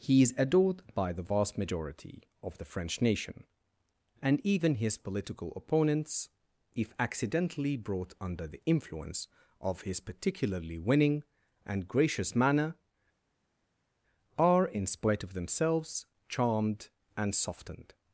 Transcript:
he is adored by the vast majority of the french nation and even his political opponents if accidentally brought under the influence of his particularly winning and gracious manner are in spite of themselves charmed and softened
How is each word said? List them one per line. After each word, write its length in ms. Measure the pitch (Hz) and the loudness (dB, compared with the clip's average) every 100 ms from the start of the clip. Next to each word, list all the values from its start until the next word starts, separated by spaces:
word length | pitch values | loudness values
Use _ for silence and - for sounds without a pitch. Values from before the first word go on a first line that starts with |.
he 220 | - 135 | 6 6
is 100 | 127 | 6
adored 460 | - 135 180 190 185 - | 4 2 4 4 0 -6
by 180 | - 90 | -2 -2
the 80 | 87 | -4
vast 380 | 87 101 101 - | 0 2 2 0
majority 640 | 98 87 76 - 87 - _ _ | -2 -2 -4 -10 -16 -18 _ _
of 160 | 92 - | -12 -10
the 80 | |
french 380 | 87 98 85 - | -10 -6 -6 2
nation 400 | 120 98 - - - _ _ _ _ _ _ _ | 2 2 -4 -14 -18 _ _ _ _ _ _ _
and 220 | 139 147 | 0 2
even 320 | 196 196 165 | 2 2 2
his 220 | 120 110 - | 2 0 -2
political 560 | - 98 - - 87 | -4 -6 -6 -8 -8
opponents 760 | - - 160 151 151 151 - - _ _ _ _ | -8 0 2 2 0 -2 -6 -8 _ _ _ _
if 220 | - 107 - | -6 -6 -2
accidentally 760 | 120 - 117 160 180 - 143 139 | -4 -2 -2 0 -2 -2 -4 -4
brought 380 | 104 95 90 - | -4 -4 -6 -8
under 280 | 95 85 82 | -8 -6 -8
the 140 | - | -6
influence 600 | - 165 - 80 78 - - _ _ _ | 0 0 0 -10 -8 -10 -10 _ _ _
of 200 | 95 90 | -4 -4
his 180 | 95 92 | -4 -6
particularly 800 | - - 196 - 117 92 82 82 | -6 -4 -4 -2 -2 -2 -6 -4
winning 440 | 90 143 147 147 - _ _ _ - | 2 4 4 2 -6 _ _ _ -4
and 200 | 101 92 | -4 0
gracious 480 | 123 156 - 95 | 2 2 0 0
manner 420 | 120 131 143 156 - _ _ _ _ _ _ _ _ _ _ _ _ _ _ _ - | 2 4 4 0 -6 _ _ _ _ _ _ _ _ _ _ _ _ _ _ _ 2
are 280 | 170 180 185 | 4 6 2
in 200 | 104 95 | 0 -4
spite 380 | - 110 104 | 0 0 0
of 80 | 92 | -4
themselves 760 | 92 87 - 160 165 160 - - _ _ | -8 -6 0 2 0 -2 -6 -8 _ _
charmed 640 | - 120 110 107 104 - _ _ - | -2 0 2 0 -2 -10 _ _ -4
and 180 | 104 | -2
softened 600 | - - - - 80 82 - _ | 0 -2 -6 -12 -14 -16 -20 _